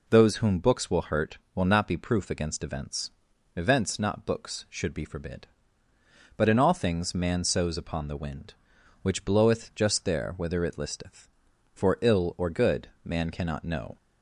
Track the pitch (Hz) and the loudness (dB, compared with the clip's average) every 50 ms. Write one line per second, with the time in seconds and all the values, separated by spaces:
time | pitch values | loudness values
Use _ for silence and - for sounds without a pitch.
0 | _ _ 113 113 113 110 - - 113 107 95 85 - 123 123 - - - 92 82 | _ _ 8 8 8 8 4 2 0 2 2 4 2 2 2 2 -2 -2 -2 -2
1 | - - 80 76 78 - - - _ _ _ 92 92 92 104 107 104 - 90 78 | 0 0 -2 -2 -2 -2 -8 -20 _ _ _ 0 2 4 4 2 2 0 -4 -4
2 | - - 120 101 - - 82 - 80 78 - - 80 76 67 69 65 - - - | -2 -2 -2 -2 0 -4 -6 -4 -4 -6 -6 -8 -8 -8 -8 -10 -10 -8 -10 -10
3 | - - _ _ _ _ _ _ _ _ _ 92 85 101 135 143 190 - - - | -10 -10 _ _ _ _ _ _ _ _ _ -4 2 2 2 2 2 -4 -4 -2
4 | 104 104 - - - - 62 - - - - - - _ - - - 85 73 80 | -2 -4 -4 -6 -4 -4 -6 -4 -6 -12 -12 -14 -14 _ -8 -6 -6 -6 -4 -6
5 | 76 - - 73 71 67 58 50 - _ _ _ _ _ _ _ _ _ _ _ | -10 -8 -10 -12 -10 -12 -14 -14 -18 _ _ _ _ _ _ _ _ _ _ _
6 | _ _ _ - - _ _ - 107 107 107 120 139 165 180 - - 92 85 85 | _ _ _ -20 -20 _ _ 2 4 4 6 6 4 4 2 2 0 -2 -2 -2
7 | 85 - - 90 87 87 90 87 87 - - 95 87 85 82 85 - - - 80 | -4 -4 -2 0 0 0 0 0 0 0 0 0 0 0 -2 -6 -8 -6 -8 -6
8 | 76 73 76 71 76 71 69 69 - - - _ _ _ _ _ _ _ _ _ | -6 -6 -8 -8 -8 -8 -10 -12 -14 -18 -20 _ _ _ _ _ _ _ _ _
9 | _ 95 92 - _ - 98 107 110 113 113 113 - - _ - 107 104 - - | _ -2 -2 -2 _ 2 4 6 6 6 4 2 -2 -18 _ -2 0 0 0 -2
10 | _ 101 85 71 55 50 90 90 87 82 90 87 85 78 - - 73 - - - | _ -2 -2 -2 -2 -6 -6 -6 -4 -2 -2 0 -2 -2 -2 -6 -8 -8 -8 -14
11 | - - _ - - _ _ _ _ _ _ _ _ _ _ - - 95 87 - | -14 -18 _ -20 -20 _ _ _ _ _ _ _ _ _ _ 0 0 0 0 2
12 | - 117 110 95 87 87 - - 90 85 80 - 123 101 76 - - - _ _ | 2 2 2 2 2 -2 -2 -4 -4 -4 0 0 2 2 2 0 -6 -14 _ _
13 | _ 87 85 82 82 85 - - 90 82 78 - - 82 82 71 55 50 - _ | _ -6 -4 -2 -4 -4 -4 -4 -4 -4 -4 -6 -6 -6 -6 -6 -6 -10 -16 _
14 | _ _ _ _ | _ _ _ _